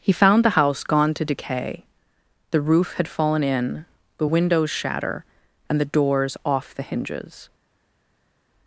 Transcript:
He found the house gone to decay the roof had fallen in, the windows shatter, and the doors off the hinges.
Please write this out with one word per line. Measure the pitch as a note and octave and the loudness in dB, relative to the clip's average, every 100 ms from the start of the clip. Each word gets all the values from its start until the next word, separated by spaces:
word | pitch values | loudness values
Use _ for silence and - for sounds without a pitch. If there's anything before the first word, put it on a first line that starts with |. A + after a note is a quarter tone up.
He | - | 0
found | F3+ G3 A3 | 4 4 6
the | A3 | 4
house | E3 C#3+ C#3 | 2 2 0
gone | - D3+ D3+ | 0 2 2
to | D3+ D3+ | 0 -4
decay | D3 - B2+ - - _ _ _ _ _ _ _ | -4 -4 -6 -6 -10 _ _ _ _ _ _ _
the | D#3 | -2
roof | D3 D#3+ F#3 | 2 2 2
had | - E3 | -4 -4
fallen | - D3+ D#3 | 0 0 0
in, | C#3 B2+ B2 D3 E3 _ _ _ | 0 0 -2 -6 -12 _ _ _
the | |
windows | D3+ E3 F3 E3 D#3 | 0 2 2 2 0
shatter, | - C#3 - - - - _ _ _ _ | -4 -6 -4 -6 -8 -12 _ _ _ _
and | D3+ | -4
the | |
doors | C#3+ D#3 C#3+ C#3 C3+ - | 0 0 2 0 -2 -4
off | C#3+ C3+ - | -2 -2 -4
the | - | -12
hinges. | C3+ B2 - D2 - - - _ _ _ _ _ _ _ _ _ _ _ | -8 -8 -6 -10 -10 -18 -20 _ _ _ _ _ _ _ _ _ _ _